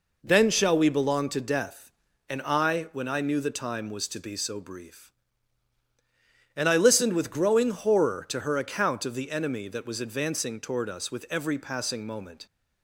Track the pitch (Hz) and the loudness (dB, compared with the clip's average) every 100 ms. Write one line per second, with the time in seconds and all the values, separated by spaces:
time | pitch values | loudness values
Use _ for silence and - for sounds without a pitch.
0 | _ _ - 185 220 - 190 160 156 139 | _ _ 4 6 6 4 4 6 4 4
1 | 139 143 143 135 120 139 107 - - _ | 2 0 0 -4 -2 -2 -4 -12 -20 _
2 | _ _ _ 135 135 147 160 165 165 135 | _ _ _ -8 0 2 2 0 -4 -6
3 | 127 143 143 147 139 - 127 113 107 104 | -4 -2 0 0 -2 -4 -6 -4 -6 -6
4 | - 104 104 101 - 104 95 90 85 - | -6 -8 -8 -8 -6 -8 -10 -14 -16 -20
5 | - _ _ _ _ _ _ _ _ _ | -20 _ _ _ _ _ _ _ _ _
6 | _ _ _ _ _ - 160 165 220 233 | _ _ _ _ _ 0 4 6 6 6
7 | 240 170 - 143 190 226 247 185 214 208 | 4 0 -2 0 4 4 2 0 2 4
8 | 139 90 - 131 139 143 131 - 196 120 | 4 0 -8 -6 -2 -2 -2 0 0 0
9 | 131 120 139 156 156 120 101 117 117 113 | -4 -6 -6 -4 -2 -4 -6 -8 -8 -6
10 | 117 117 156 160 127 110 - 127 107 90 | -6 -4 -4 -4 -6 -8 -4 -4 -4 -6
11 | - 131 - 170 151 143 - 127 117 120 | -8 -8 -6 -4 -2 -4 -4 -4 -4 -6
12 | 107 110 90 82 - _ _ _ | -6 -10 -12 -18 -20 _ _ _